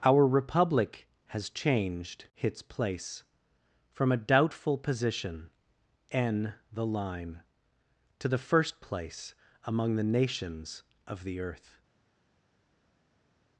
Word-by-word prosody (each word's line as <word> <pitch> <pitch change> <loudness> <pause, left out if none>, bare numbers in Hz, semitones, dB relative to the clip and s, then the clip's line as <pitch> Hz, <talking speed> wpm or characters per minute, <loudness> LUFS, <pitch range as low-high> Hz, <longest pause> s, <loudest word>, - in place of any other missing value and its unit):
Our 140 +2 +9
Republic 135 - +3 0.2
has 105 -2 -5
changed 95 - -1
its - - -2
place 90 -2 -5 0.7
from 135 -1 +2
a 125 - +4
doubtful 140 +5 +4
position 115 - -3 0.6
n 110 -4 0 0.2
the 115 +1 -2
line 90 -6 -5 0.8
to 140 - -2
the 130 -1 +1
first 160 +4 +2
place 85 - -8 0.3
among 115 -1 0
the 110 - +1
nations 110 - -1 0.2
of 95 -3 -9
the 90 -1 -5
earth. 90 -3 -10
115 Hz, 100 wpm, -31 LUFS, 95-135 Hz, 0.8 s, Our